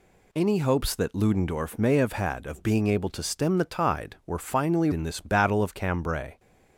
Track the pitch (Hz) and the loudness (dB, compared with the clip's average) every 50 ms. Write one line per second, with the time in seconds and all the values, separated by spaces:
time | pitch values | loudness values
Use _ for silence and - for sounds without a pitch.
0 | _ _ _ _ _ _ _ 156 175 208 214 185 143 131 131 143 - - - - | _ _ _ _ _ _ _ 0 2 2 2 2 2 2 2 2 0 -4 -2 -2
1 | 95 - - 98 104 110 104 98 90 80 80 76 80 80 - - 107 123 143 143 | -4 -2 0 0 2 2 4 2 0 0 -2 -4 -4 -6 -2 0 2 2 4 4
2 | 131 107 - - 101 82 65 65 - 69 73 - - 110 107 110 104 104 104 98 | 2 0 -2 -4 -4 -4 -4 -6 -8 -10 -12 -6 -2 0 2 2 4 2 2 2
3 | 90 92 - - 82 - - - 143 160 190 180 185 _ - - 170 131 78 71 | 0 -4 -6 -6 -8 -8 -4 -2 0 0 2 0 0 _ -2 -2 0 0 0 -2
4 | 58 - - - _ - 85 85 - - - 131 143 160 170 165 165 156 90 80 | -6 -14 -16 -18 _ -6 -6 -6 -6 -2 -2 0 0 2 2 2 2 2 0 0
5 | 80 80 82 - - - 104 104 101 98 104 104 104 95 - - 98 92 90 87 | -2 -4 -6 -8 -4 0 4 4 4 4 4 2 0 -2 -2 -4 -2 -2 -2 -2
6 | 80 82 82 73 - - - _ _ _ _ _ _ _ _ | -2 -2 -4 -4 -6 -10 -16 _ _ _ _ _ _ _ _